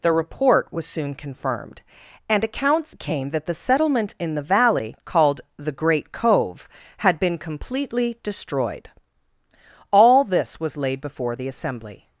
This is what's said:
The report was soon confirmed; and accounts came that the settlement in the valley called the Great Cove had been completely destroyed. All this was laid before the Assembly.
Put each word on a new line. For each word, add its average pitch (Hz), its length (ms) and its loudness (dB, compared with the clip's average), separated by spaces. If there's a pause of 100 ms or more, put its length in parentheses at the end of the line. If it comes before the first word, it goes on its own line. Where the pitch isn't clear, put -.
The 170 100 2
report 165 600 2
was 160 160 -6
soon 143 280 -6
confirmed; 131 680 -6 (460)
and 208 160 0
accounts 285 540 -2
came 139 320 -4
that 147 160 -4
the 175 80 -4
settlement 262 680 0
in 160 160 -4
the 147 60 -2
valley 175 540 2 (100)
called 147 360 2 (160)
the 147 140 -4
Great 156 400 0
Cove 131 560 0 (320)
had 175 200 2
been 175 180 0
completely 240 880 -4
destroyed. 131 680 -6 (1000)
All 247 320 8
this 185 360 -2
was 156 180 -4
laid 135 240 -2
before 123 340 -4
the 127 120 -8
Assembly. 120 600 -8 (100)